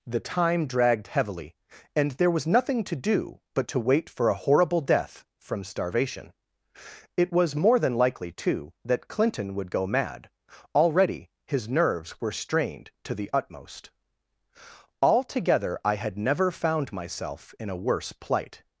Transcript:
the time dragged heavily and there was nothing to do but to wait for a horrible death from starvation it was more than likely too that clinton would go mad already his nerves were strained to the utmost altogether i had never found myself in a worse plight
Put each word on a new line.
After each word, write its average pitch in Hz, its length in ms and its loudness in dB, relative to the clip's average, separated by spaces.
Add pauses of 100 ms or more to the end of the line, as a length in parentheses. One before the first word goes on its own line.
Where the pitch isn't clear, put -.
the 117 120 -2
time 170 460 0
dragged 123 400 2
heavily 95 480 -4 (420)
and 147 140 2
there 175 220 2
was 160 160 -2
nothing 233 380 2
to - 100 -4
do 139 460 -2 (120)
but 131 140 0
to - 120 -2
wait 131 300 2
for 117 200 0
a 98 80 0
horrible 160 440 4
death 131 460 -2 (120)
from 101 240 -6
starvation 101 720 -4 (840)
it 175 160 2
was 170 240 2
more 196 220 4
than 147 160 2
likely 120 380 0
too 85 420 -2 (100)
that 123 240 -2
clinton 120 460 -2
would 98 160 -4
go 95 160 0
mad 95 460 -4 (420)
already 151 560 2 (160)
his 113 240 -4
nerves 117 500 0
were 110 120 -2
strained 101 580 -4 (140)
to 131 100 -6
the 101 180 -4
utmost - 600 -6 (1120)
altogether 156 840 2
i 107 120 2
had 104 200 -6
never 147 320 0
found 160 420 -2
myself 85 680 -8
in 110 100 -6
a 95 80 -4
worse 104 340 -2
plight - 520 -6 (180)